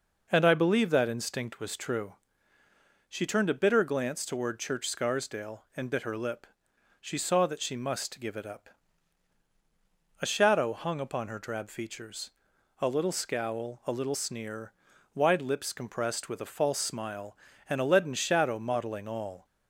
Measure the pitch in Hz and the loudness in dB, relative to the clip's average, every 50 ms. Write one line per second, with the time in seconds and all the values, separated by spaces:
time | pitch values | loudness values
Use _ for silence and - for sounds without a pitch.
0 | _ _ _ _ _ _ - 165 165 170 165 160 170 170 202 233 226 180 156 135 | _ _ _ _ _ _ 4 8 8 8 8 8 6 4 6 4 4 6 6 4
1 | 123 117 117 120 120 - - 131 120 117 - - 110 101 - - - - 123 113 | 4 4 0 -4 -6 -4 -4 -4 -6 -6 -8 -8 -8 -8 -8 -8 -4 -2 -2 -2
2 | 104 98 - _ _ _ _ _ _ _ _ _ _ _ _ _ _ _ _ _ | -2 -6 -12 _ _ _ _ _ _ _ _ _ _ _ _ _ _ _ _ _
3 | _ _ - - 175 - - 214 214 175 - 135 - 202 233 226 190 139 143 135 | _ _ -4 -4 -4 0 2 2 2 2 2 4 4 6 6 6 4 4 0 0
4 | 127 123 151 - - - 135 123 123 120 117 - - - 135 120 - - - - | 0 -2 -4 -6 -6 -4 -2 0 0 -2 -2 -4 -4 -4 -4 -4 -4 -6 -4 0
5 | 123 120 127 135 - - - 107 104 107 110 107 _ _ _ 147 127 123 131 127 | 0 0 0 0 -2 -4 -8 -8 -8 -8 -12 -14 _ _ _ -8 -4 -2 -2 -2
6 | - 117 110 110 120 120 117 - - _ _ _ _ _ _ _ _ _ _ _ | -2 -4 -4 -2 -4 -4 -4 -6 -14 _ _ _ _ _ _ _ _ _ _ _
7 | - - - 143 - - 180 180 180 160 151 139 - - 139 120 123 139 127 - | -10 -6 -6 -4 0 2 4 4 4 2 0 -6 -6 -6 -6 -4 -2 -2 -2 -4
8 | - - - 139 120 110 104 110 104 104 104 - _ - - _ _ _ _ _ | -4 -8 -8 -6 -8 -6 -6 -6 -10 -10 -12 -14 _ -20 -20 _ _ _ _ _
9 | _ _ _ _ _ _ _ _ _ _ _ _ _ _ _ _ _ _ _ _ | _ _ _ _ _ _ _ _ _ _ _ _ _ _ _ _ _ _ _ _
10 | _ _ _ _ - - - - 208 214 214 170 127 113 110 - - 170 170 147 | _ _ _ _ -4 -4 2 4 6 6 6 4 2 -2 -4 -4 -4 -4 -4 -4
11 | 135 127 - 127 113 104 110 107 - - 113 110 107 104 - - 117 104 - - | -6 -4 -4 -6 -4 -4 -8 -8 -6 -6 -6 -6 -6 -8 -8 -8 -8 -8 -8 -12
12 | 117 110 104 - - - _ _ _ _ _ _ _ _ _ _ 139 131 127 151 | -14 -12 -12 -12 -12 -14 _ _ _ _ _ _ _ _ _ _ -2 0 2 2
13 | 160 185 170 - - - 131 120 113 113 113 117 117 120 120 - _ - 120 123 | 0 0 -2 -2 -4 -2 -2 -2 -2 -2 -4 -4 -6 -8 -10 -6 _ -4 -2 -2
14 | 131 135 143 - - - 127 113 110 107 107 110 110 - _ _ _ _ _ - | -2 -2 -2 -2 -4 -6 -6 -8 -8 -8 -8 -10 -12 -14 _ _ _ _ _ -20
15 | _ _ _ 139 143 160 180 170 139 127 139 139 - - - - 127 110 - - | _ _ _ 4 6 6 6 4 2 -2 -2 -2 -2 -8 -6 -6 -10 -8 -4 -2
16 | 117 117 117 - - - 120 101 107 - - - 151 143 139 - - - - 113 | -2 -2 -2 -4 -6 -8 -8 -8 -8 -12 0 2 2 2 2 0 -4 -4 -4 -6
17 | 110 110 104 101 101 104 - _ - - - - _ - 147 131 131 139 175 196 | -6 -6 -6 -8 -10 -12 -14 _ -20 -20 -20 -20 _ -4 -2 0 4 6 6 4
18 | 180 151 127 - - - 170 170 156 131 113 110 113 120 123 120 113 113 110 101 | 4 2 -4 -4 0 2 4 4 4 2 0 -4 -2 -2 -2 -2 -2 -4 -8 -6
19 | 101 107 113 113 107 98 92 90 _ _ _ _ _ | -6 -6 -6 -4 -6 -6 -8 -12 _ _ _ _ _